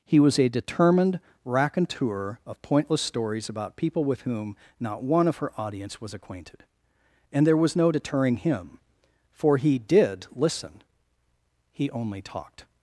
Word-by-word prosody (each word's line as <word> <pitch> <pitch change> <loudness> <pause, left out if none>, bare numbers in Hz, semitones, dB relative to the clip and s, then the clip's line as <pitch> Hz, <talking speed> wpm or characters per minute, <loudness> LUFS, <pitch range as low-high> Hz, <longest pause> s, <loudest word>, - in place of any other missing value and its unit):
He 155 - +5
was 145 -1 +6
a 135 -3 +5
determined 175 +9 +3 0.3
raconteur 125 - -1
of - - -14
pointless 150 +1 +1
stories 110 -2 -4
about 105 -1 -8
people 165 -1 -2
with 135 -4 -2
whom 105 -4 -6 0.2
not 115 0 -7
one 165 +5 +3
of 160 - 0
her 145 - -5
audience 100 -1 -9
was 110 -2 -11
acquainted. 90 -5 -16 0.7
And 145 +2 +3
there 160 -1 +6
was 160 0 +2
no 170 -1 +4
deterring 135 -5 0
him, 160 -3 -4 0.6
for 145 -2 +3
he 140 -1 +2
did 95 -4 +3
listen, - - -3 0.9
he 140 - -4
only 110 -6 -7
talked. - - -13
130 Hz, 150 wpm, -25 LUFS, 110-155 Hz, 0.9 s, was